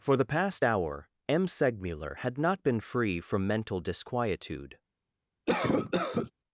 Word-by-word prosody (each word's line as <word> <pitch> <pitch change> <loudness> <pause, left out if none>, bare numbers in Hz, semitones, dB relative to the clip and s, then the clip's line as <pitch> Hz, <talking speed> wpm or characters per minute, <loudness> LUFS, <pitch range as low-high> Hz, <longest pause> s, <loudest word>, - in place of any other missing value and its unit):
For 140 -1 +4
the 135 - +4
past 180 +5 +2
hour 75 - +1 0.2
M. 160 +8 +3
Segmuller 85 - -1
had 125 +1 -4
not 175 +6 +2
been 125 -6 +2
free 105 -6 0
from 95 +2 -1
mental 105 -3 -1
disquietude. 95 - -3
115 Hz, 120 wpm, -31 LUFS, 95-140 Hz, 0.2 s, For